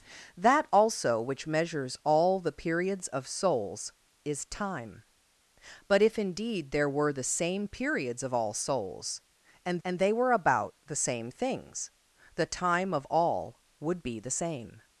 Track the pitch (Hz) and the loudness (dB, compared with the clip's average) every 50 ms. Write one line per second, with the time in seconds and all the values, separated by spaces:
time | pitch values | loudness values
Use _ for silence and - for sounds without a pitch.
0 | _ - - - - - _ - 180 233 269 302 - - - 202 214 226 220 - | _ -20 -20 -20 -20 -20 _ 2 4 6 6 6 2 4 6 6 6 6 2 0
1 | - 135 117 110 117 131 139 - - 160 156 156 170 165 165 147 139 131 - - | 2 2 2 2 0 -2 -4 -4 -4 -2 0 0 0 0 -2 -4 -4 -4 -8 -4
2 | _ 147 151 156 170 185 190 190 175 160 139 - - 170 165 170 180 190 202 185 | _ 4 4 6 6 4 2 2 0 -4 -4 -2 -4 -2 0 0 0 0 -2 -4
3 | 180 - - 135 131 - - - - 185 156 117 101 90 92 110 - - _ _ | -6 -6 -6 -6 -6 -6 -6 0 2 2 2 2 0 -4 -8 -8 -10 -12 _ _
4 | _ _ _ _ _ 147 147 - - _ - - 208 196 185 139 117 110 90 - | _ _ _ _ _ -6 -6 -6 -8 _ -8 -8 -6 -6 -6 -8 -10 -12 -16 -18
5 | - _ _ _ _ _ _ _ _ _ _ _ - - - - _ _ 202 202 | -20 _ _ _ _ _ _ _ _ _ _ _ -20 -20 -20 -20 _ _ 4 6
6 | 214 220 - - 208 190 170 196 220 233 226 180 151 135 151 147 147 143 139 147 | 6 4 4 2 -4 -2 -4 -4 -6 -4 -4 -4 -4 -2 0 2 2 2 2 2
7 | 147 147 143 135 123 - - - 175 170 185 202 208 202 - - 247 285 311 226 | 2 2 2 0 -2 -2 0 0 0 0 0 -2 -4 -6 -6 -4 -2 -2 -2 -2
8 | 143 123 120 120 135 127 123 120 113 104 104 - - - 139 123 101 92 58 - | -2 -4 -4 -4 -4 -2 0 0 0 -2 -4 -4 -2 -2 -2 -2 -2 -6 -8 -8
9 | - - - - _ _ _ _ _ _ _ _ _ 180 180 175 - 185 180 165 | -8 -8 -8 -8 _ _ _ _ _ _ _ _ _ -4 -4 -2 -2 -4 0 2
10 | 190 202 220 233 247 254 247 220 156 147 131 110 104 - _ _ _ - 151 - | 2 2 2 2 4 4 2 4 4 4 4 4 0 -2 _ _ _ -8 -4 -2
11 | - 151 127 117 113 120 - - 247 262 220 117 69 67 - - - - _ _ | -2 -2 -2 -4 -6 -8 -6 -4 -2 -2 -2 -4 -8 -12 -10 -10 -12 -12 _ _
12 | _ _ _ _ - - _ - 160 - - - 180 180 175 175 190 196 180 143 | _ _ _ _ -20 -12 _ -4 -2 -2 -2 -2 2 2 2 2 2 0 -2 -2
13 | 135 - 143 160 170 160 113 92 82 110 - _ _ _ _ _ 147 156 185 175 | -2 0 0 2 2 2 0 -2 -6 -8 -14 _ _ _ _ _ -4 -4 -4 -2
14 | - 127 117 110 98 127 - - 175 170 160 127 113 87 87 107 _ _ _ _ | -4 -6 -6 -6 -6 -6 -4 -4 -4 -4 -6 -8 -10 -12 -16 -20 _ _ _ _